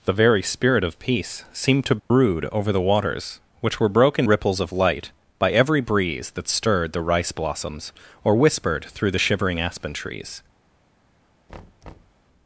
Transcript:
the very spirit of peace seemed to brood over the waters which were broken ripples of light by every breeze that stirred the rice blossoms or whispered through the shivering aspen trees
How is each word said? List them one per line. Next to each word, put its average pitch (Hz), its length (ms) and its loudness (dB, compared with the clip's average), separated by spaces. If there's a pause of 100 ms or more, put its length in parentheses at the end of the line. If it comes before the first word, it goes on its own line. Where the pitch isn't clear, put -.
the 104 80 0
very 110 280 4
spirit 120 420 0
of 85 140 -4
peace - 560 -4
seemed 135 320 0
to 120 100 2
brood 107 560 2
over 104 200 -2
the 95 100 0
waters 95 580 -2 (200)
which - 200 -4
were 110 100 2
broken 123 380 4
ripples 101 320 2
of 87 120 -2
light 90 380 0 (300)
by 95 100 4
every 139 300 4
breeze 98 520 -2
that - 160 -8
stirred 87 440 -2
the 87 100 -2
rice 85 300 0
blossoms 76 600 -8 (300)
or 107 140 4
whispered 113 480 2
through - 260 -4
the 90 80 -2
shivering 92 420 0
aspen 82 360 -6
trees - 480 -12 (2000)